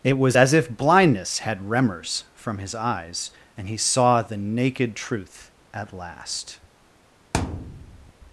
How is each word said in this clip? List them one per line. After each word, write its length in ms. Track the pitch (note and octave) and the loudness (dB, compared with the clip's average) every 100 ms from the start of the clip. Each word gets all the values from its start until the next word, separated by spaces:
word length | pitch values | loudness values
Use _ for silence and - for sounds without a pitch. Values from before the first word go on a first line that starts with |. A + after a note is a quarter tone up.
It 140 | C3 C3+ | 2 4
was 200 | C3 | 4
as 180 | B2 C3 | 6 6
if 240 | D#3+ - A2 | 6 2 -2
blindness 600 | C#3+ F#3 F3+ G#2 E2+ - | 4 6 6 4 -2 -6
had 200 | A2 G2+ | -6 -6
remors 640 | G2 A#2 B2+ E2+ D2+ - - | -2 0 0 -2 -8 -10 -10
from 260 | _ - G2+ | _ -10 -8
his 160 | G2 | -8
eyes 560 | A#2 A#2 G2 E2+ F2 - - _ - | -6 -6 -6 -8 -12 -12 -16 _ -14
and 100 | G2 | -10
he 100 | A2 | -4
saw 460 | - C3 B2 A#2+ | -2 2 4 4
the 140 | A2 G#2 | 0 -6
naked 580 | G2+ A#2 C3 B2+ B2 | -4 0 -2 0 -4
truth 540 | G2+ - A2+ F2+ - - _ _ | -4 -8 -8 -8 -20 -20 _ _
at 180 | A2 G#2 | -14 -12
last. 680 | F#2+ E2+ C#2+ - - - - _ _ _ _ _ _ _ - - - - - - - - _ - | -14 -14 -14 -12 -12 -12 -20 _ _ _ _ _ _ _ -4 -4 -10 -14 -18 -20 -20 -20 _ -20